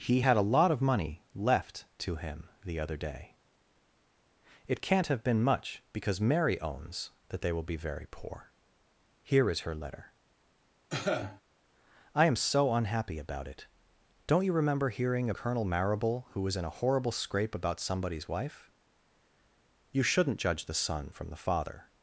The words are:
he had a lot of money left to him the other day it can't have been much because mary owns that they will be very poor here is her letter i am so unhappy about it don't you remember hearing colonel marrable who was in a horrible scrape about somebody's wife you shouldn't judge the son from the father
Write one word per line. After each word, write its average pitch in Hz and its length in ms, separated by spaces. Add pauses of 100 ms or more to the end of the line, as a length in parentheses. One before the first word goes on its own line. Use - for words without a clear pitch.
he 123 200
had 123 180
a 104 140
lot 165 200
of 131 100
money 101 440 (100)
left 104 520 (100)
to 87 180
him 76 340 (140)
the 82 160
other 78 160
day 76 400 (1300)
it 131 160
can't 190 260
have 123 180
been 113 180
much - 480
because 101 300
mary 131 400
owns 78 500 (180)
that 92 120
they 87 100
will 82 140
be 82 100
very 76 340
poor - 440 (680)
here 131 280
is - 140
her 82 100
letter 73 380 (2000)
i 160 140
am 139 80
so 139 400
unhappy 110 420
about 71 300
it - 220 (580)
don't 180 180
you 185 80
remember 143 360
hearing 123 420
colonel 120 320
marrable 104 720
who 98 80
was 95 140
in 90 80
a 78 140
horrible 127 340
scrape - 440
about 85 240
somebody's 90 480
wife 98 420 (1200)
you 135 140
shouldn't 151 380
judge 85 240
the - 140
son 76 300
from 80 200
the - 140
father - 460 (120)